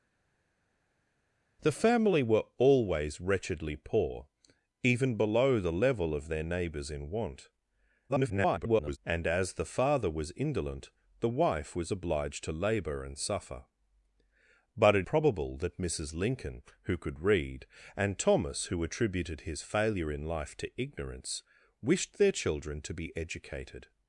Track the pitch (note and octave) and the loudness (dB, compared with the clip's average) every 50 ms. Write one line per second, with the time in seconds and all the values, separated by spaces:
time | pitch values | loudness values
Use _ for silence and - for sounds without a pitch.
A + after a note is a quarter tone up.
0 | _ _ _ _ _ _ _ _ _ _ _ _ _ _ _ _ _ _ _ _ | _ _ _ _ _ _ _ _ _ _ _ _ _ _ _ _ _ _ _ _
1 | _ _ _ _ _ _ _ _ _ _ _ _ - D#3 C#3 - - A3 A#3+ A#3 | _ _ _ _ _ _ _ _ _ _ _ _ 0 0 2 4 4 4 6 6
2 | A3 G#3 F3+ D#3 B2+ A2 A2 G#2 - _ _ - A#2+ C#3 C#3 C3 A2+ F#2+ E2+ D2+ | 6 6 4 4 6 6 4 4 4 _ _ 6 8 8 8 8 6 2 0 0
3 | D2+ D2+ - - E2+ F#2 G2 F#2 - - F#2 D2+ D#2+ D#2 D2+ D2 _ - - A2 | 0 -2 -4 -4 0 2 2 2 2 -4 -4 -4 -4 -6 -6 -8 _ 0 2 2
4 | F2+ C2+ B1 A#1+ - _ _ _ _ _ _ _ _ _ _ _ - B2 B2 A2+ | 2 2 -4 -8 -12 _ _ _ _ _ _ _ _ _ _ _ 2 2 4 4
5 | C3 C3 A#2 G#2 A2 G#2+ G#2+ A#2 C3 C#3 B2+ A2 F2+ E2+ D#2+ F2 A#2 C3+ C3 G2 | 2 0 2 2 2 4 4 4 4 4 4 2 2 0 0 2 2 2 2 2
6 | E2+ D#2+ D2+ D2 C#2+ D#2 D#2+ D#2 D#2+ E2 F2 F2+ F2+ E2+ D2 D2 C#2+ C#2+ D2+ C#2+ | 0 0 0 -4 -4 -4 -4 -4 -2 -2 -2 -2 -2 -2 -4 -6 -8 -8 -8 -8
7 | C#2+ D2 F2+ A2+ A2 D#2 C2 - - _ _ _ _ _ _ _ _ _ _ _ | -8 -6 -6 -6 -6 -6 -8 -12 -20 _ _ _ _ _ _ _ _ _ _ _
8 | _ _ - C3+ C3+ A#2 F#2+ G2 G2 F3+ B2+ F2 - A2+ A2+ G#2+ F2+ D#2 C#2 - | _ _ 0 0 0 0 0 2 2 2 2 0 2 2 2 2 2 0 -8 -6
9 | _ - E2+ E2+ E2 E2+ E2 F2+ F#2+ F2+ - - E2 - - - B2+ C#3 D3 C3+ | _ -2 -2 0 0 0 0 0 0 -2 -2 -6 -6 -4 -2 0 2 2 2 2
10 | B2 G2+ D#2 D#2+ D#2 - - - C3+ D#3 C3+ G2+ D2 C#2+ C2+ C#2 - - _ _ | 0 0 -2 -2 -6 -6 -4 -4 -4 -2 -2 -2 -4 -4 -6 -8 -12 -16 _ _
11 | _ _ _ _ - A#2 A#2+ C3+ E3+ D#3+ G2 D#2 D2+ - - F2+ E2+ - G#2 F#2 | _ _ _ _ -2 -2 0 2 0 2 0 -2 -6 -6 -6 -6 -4 -4 -4 -4
12 | F2+ F2 D#2+ D2+ D2 D2 - - - - D#2+ D#2+ F#2+ G#2+ A2+ G#2+ E2+ D#2+ D2 C2+ | -2 -2 0 0 -2 -4 -6 -8 -8 -6 -4 -2 0 0 0 0 -2 -4 -6 -6
13 | C2+ C#2 C#2 - - - G#2 F2+ - - C2 A#1+ - _ _ _ _ _ _ _ | -6 -10 -10 -8 -4 -4 -4 -4 -6 -10 -14 -14 -14 _ _ _ _ _ _ _
14 | _ _ _ _ _ _ _ _ _ _ _ _ _ _ _ G#2+ A2 G#2 G#2 G2+ | _ _ _ _ _ _ _ _ _ _ _ _ _ _ _ 6 6 8 8 6
15 | F2+ - - D#3 D#3 D3+ G#2+ E2 C#2 C2 C2 C2+ F2 F2 _ - F#2 E2+ - - | 2 2 0 2 2 2 2 2 -4 -6 -4 -4 -6 -6 _ -4 -4 -4 -4 -4
16 | D#2+ D2 D#2+ E2 F#2 A#2 C3+ - - D2 B1+ B1 - - - _ _ - F#2 E2 | -6 -8 -4 -2 -2 -2 -2 -4 -8 -12 -12 -12 -18 -20 -20 _ _ -4 -4 -4
17 | - D#2+ C#2 C#2 D#2+ G2+ G#2+ F2+ C#2 C2+ C2 C2 - _ - - - - - - | -4 -8 -8 0 2 4 4 4 2 -2 -8 -12 -14 _ -20 -20 -20 -14 -4 -2
18 | G2 G2+ F#2+ - - G3+ G#3 D#3+ F2 C#2 C2+ - - - G2 E2+ E2 D#2+ - - | -2 -2 -2 0 2 4 4 4 2 -2 -4 -8 -6 -4 -2 -2 -2 -4 -2 -2
19 | A#2+ G#2+ F2+ F2+ E2+ - D#2+ - - - D#2 - - - - G#2+ G#2+ A2 G#2+ F#2 | -2 -2 0 -4 -4 -4 -8 -10 -8 -10 -10 -10 -8 -4 -2 0 0 0 0 -2
20 | D#2+ D2+ D2 C#2+ D2+ D#2+ E2 D#2 D2 - - - - D#2 _ - B2+ C#3+ - - | -4 -4 -4 -4 -4 -4 -4 -6 -6 -8 -10 -10 -12 -10 _ -8 -8 -8 -8 -10
21 | C#2+ C2 B1+ C2 - - - - _ _ _ _ _ _ _ _ - A#2+ F#3 - | -10 -10 -10 -12 -10 -10 -10 -10 _ _ _ _ _ _ _ _ 0 0 0 0
22 | - - _ - G3+ G3 - - - F#2 D#2 C#2+ C#2 D2+ D2 D2+ - - E2+ D#2+ | 0 -8 _ 2 2 2 2 0 -2 -2 -2 -2 -6 -8 -8 -8 -8 -8 -8 -6
23 | E2 - - E2+ D#2+ D#2 - E2+ - - - C#2 C2 - - - - _ _ _ | -8 -6 -6 -8 -6 -6 -8 -12 -12 -10 -10 -10 -10 -12 -14 -18 -18 _ _ _
24 | _ | _